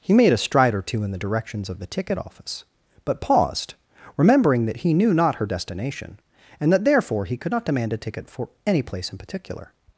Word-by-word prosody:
He 200 Hz, -, +1 dB
made 235 Hz, 0 st, +8 dB
a -, -, +3 dB
stride 130 Hz, -4 st, +4 dB
or 100 Hz, -, -3 dB
two 105 Hz, +3 st, -4 dB
in 100 Hz, -, -4 dB
the 95 Hz, -, -6 dB
directions 105 Hz, 0 st, -5 dB
of 95 Hz, +1 st, -9 dB
the 90 Hz, -, -11 dB
ticket -, -, -4 dB
office, -, -, -10 dB, 0.4 s
but -, -, -3 dB
paused, -, -, +1 dB, 0.4 s
remembering 150 Hz, -, +5 dB
that 110 Hz, +1 st, -4 dB
he 165 Hz, +6 st, +1 dB
knew 200 Hz, +6 st, +4 dB
not 165 Hz, -4 st, +3 dB
her 110 Hz, -, -3 dB
destination, 95 Hz, +7 st, -7 dB, 0.4 s
and 155 Hz, +4 st, +3 dB
that 190 Hz, +2 st, +3 dB
therefore 205 Hz, -, +2 dB
he 125 Hz, -, -5 dB
could 185 Hz, -, -6 dB
not 235 Hz, -1 st, -2 dB
demand 120 Hz, -7 st, -2 dB
a -, -, -1 dB
ticket 110 Hz, 0 st, -11 dB
for 125 Hz, -3 st, -8 dB, 0.2 s
any 175 Hz, -10 st, +2 dB
place 90 Hz, -5 st, -8 dB
in 95 Hz, -, -13 dB
particular. 185 Hz, -, -12 dB
120 Hz, 215 wpm, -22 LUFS, 105-170 Hz, 0.4 s, made